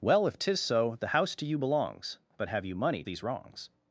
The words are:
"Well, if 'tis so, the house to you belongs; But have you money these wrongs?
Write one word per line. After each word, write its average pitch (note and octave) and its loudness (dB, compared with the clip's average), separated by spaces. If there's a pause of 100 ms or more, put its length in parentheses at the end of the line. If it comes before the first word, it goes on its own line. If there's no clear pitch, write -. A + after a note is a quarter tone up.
"Well, F#3+ 6
if - -2
'tis F#3+ 0
so, A#2 2
the G#2+ -4
house E3 2
to - -6
you D3+ -2
belongs; C3 -2 (180)
But G2 -4
have G2+ -2
you F#2+ -4
money C3+ -2
these F2+ -8
wrongs? - -8 (200)